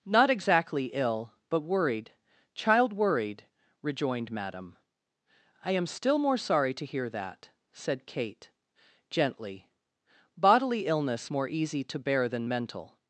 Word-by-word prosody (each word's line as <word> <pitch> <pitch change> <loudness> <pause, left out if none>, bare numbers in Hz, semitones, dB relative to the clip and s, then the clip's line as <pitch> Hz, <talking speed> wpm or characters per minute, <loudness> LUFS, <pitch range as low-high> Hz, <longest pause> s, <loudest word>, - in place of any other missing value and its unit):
'Not 230 +6 +6
exactly 165 - +3
ill, 115 -4 -2 0.2
but 165 0 +1
worried, 150 - -1 0.4
child 225 +3 +5
worried,' 195 - 0 0.4
rejoined 130 -5 -3
Madame. 95 -4 -8 0.9
'I 185 - -2
am 185 -2 +1
still 270 - +1
more 280 -3 +2
sorry 145 - +2
to 150 - -8
hear 130 -3 -4
that,' 95 -5 -9 0.2
said - - -5
Kate, - - -7 0.6
gently. 95 -3 -2 0.7
'Bodily 225 +4 +5
illness 145 -6 -1
more 135 -3 -2
easy 155 -3 -2
to 150 - -7
bear 135 -2 +1
than 120 0 -4
mental. 120 -2 -5
140 Hz, 130 wpm, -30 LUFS, 115-190 Hz, 0.9 s, Not